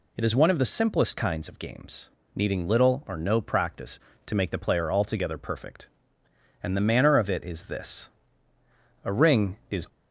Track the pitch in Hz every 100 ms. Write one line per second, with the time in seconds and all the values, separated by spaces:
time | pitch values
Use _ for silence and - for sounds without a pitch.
0 | _ - 113 117 165 165 127 - 220 170
1 | 123 - 101 80 80 - 73 - - -
2 | - _ _ - 104 95 85 117 127 131
3 | - 85 85 113 - 101 85 - 62 -
4 | - _ - 104 92 92 - 87 80 95
5 | 104 104 87 80 - 85 - - - _
6 | _ _ _ _ _ _ 95 98 104 120
7 | 147 143 101 87 87 82 - 78 - -
8 | - _ _ _ _ _ _ _ _ _
9 | - 101 160 120 101 98 _ 95 80 _
10 | _